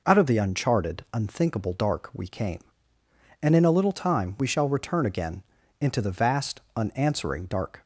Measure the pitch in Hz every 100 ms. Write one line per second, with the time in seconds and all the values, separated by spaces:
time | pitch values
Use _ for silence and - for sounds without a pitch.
0 | - 202 147 113 101 92 - 113 82 85
1 | - 120 104 - 170 110 95 87 107 82
2 | - - 95 - 104 - - _ _ _
3 | _ _ _ _ 147 165 170 170 196 -
4 | 180 143 92 98 131 - 143 139 - 170
5 | 123 92 82 87 - _ _ _ 143 127
6 | 101 90 117 139 - - _ - 104 -
7 | 147 139 78 69 90 98 90 -